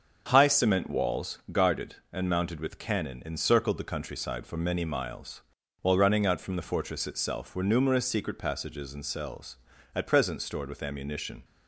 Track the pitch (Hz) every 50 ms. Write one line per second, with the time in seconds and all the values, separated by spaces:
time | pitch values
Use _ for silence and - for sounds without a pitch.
0 | _ _ _ _ _ - 127 135 143 143 - - 127 110 98 92 - - 73 65
1 | 64 60 58 62 - - - - _ - 85 101 92 90 82 - 62 - - -
2 | _ _ - 92 92 90 87 85 87 85 87 73 78 78 - _ - - 107 98
3 | 80 69 64 64 - 82 82 82 - - 120 113 - 113 95 80 82 - 90 76
4 | 73 - - - - - 62 60 57 - 85 82 85 87 90 90 85 82 73 65
5 | 64 60 55 50 - - - - _ _ _ _ _ _ _ _ - 92 92 92
6 | 98 98 107 107 104 95 90 85 - - 92 90 85 - 90 82 80 - 80 76
7 | - - - - - - 62 57 - - - 92 92 98 110 123 135 135 131 127
8 | 123 - - 107 - - 95 - - 80 71 - - 78 67 73 71 65 69 71
9 | 71 - - 76 76 67 - - - - - - _ - - - - _ - 92
10 | 95 - - 143 117 92 80 73 - - - 78 71 67 71 - 76 71 71 69
11 | 67 71 73 71 - - 57 55 - _ _ _ _